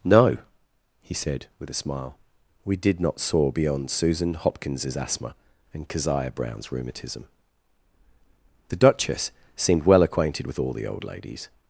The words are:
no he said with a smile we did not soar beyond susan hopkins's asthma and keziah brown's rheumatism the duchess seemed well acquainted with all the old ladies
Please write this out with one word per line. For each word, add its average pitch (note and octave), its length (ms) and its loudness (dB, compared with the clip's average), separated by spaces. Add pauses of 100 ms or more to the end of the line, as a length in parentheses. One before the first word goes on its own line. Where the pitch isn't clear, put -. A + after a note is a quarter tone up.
no G2 340 8 (640)
he - 120 -12
said C#2+ 320 -6 (140)
with - 120 -12
a - 100 -8
smile C2+ 360 -8 (480)
we G2 120 0
did F2+ 240 2
not E2+ 180 0
soar D2 340 2
beyond C#2+ 380 -2
susan E2 440 0
hopkins's C#2 640 -8
asthma C2+ 380 -8 (400)
and D#2 140 -10
keziah C#2+ 420 -2
brown's A1+ 400 -10
rheumatism B1 560 -10 (1400)
the F#2 80 -6
duchess - 560 4 (240)
seemed D#2+ 280 2
well F#2 180 8
acquainted D#2 440 0
with - 140 -6
all B1+ 160 -4
the G#1+ 120 -6
old G1+ 180 -8
ladies - 440 -14 (220)